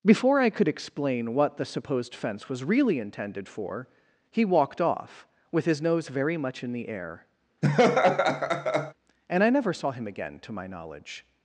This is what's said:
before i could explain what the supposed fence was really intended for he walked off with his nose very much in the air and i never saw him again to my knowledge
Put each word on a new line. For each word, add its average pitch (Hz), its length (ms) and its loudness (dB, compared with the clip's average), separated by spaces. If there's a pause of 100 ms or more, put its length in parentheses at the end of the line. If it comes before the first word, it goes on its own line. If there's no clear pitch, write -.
before 254 360 6
i 247 100 4
could - 180 2
explain 127 680 -4
what 143 220 2
the 139 80 -2
supposed 127 500 -4
fence - 340 -6
was 127 140 -6
really 214 340 2
intended 104 500 -8
for 104 400 -8 (440)
he 226 120 2
walked 180 380 2
off - 460 -2 (240)
with 165 140 0
his 160 140 2
nose 165 300 0
very 143 300 -2
much 131 260 -6
in 123 80 -6
the 120 160 -6
air 87 380 -10 (2000)
and 180 160 2
i 226 60 6
never 240 240 2
saw 147 160 -4
him 120 180 -8
again 80 320 -8
to - 120 -14
my 95 140 -6
knowledge 82 600 -14 (180)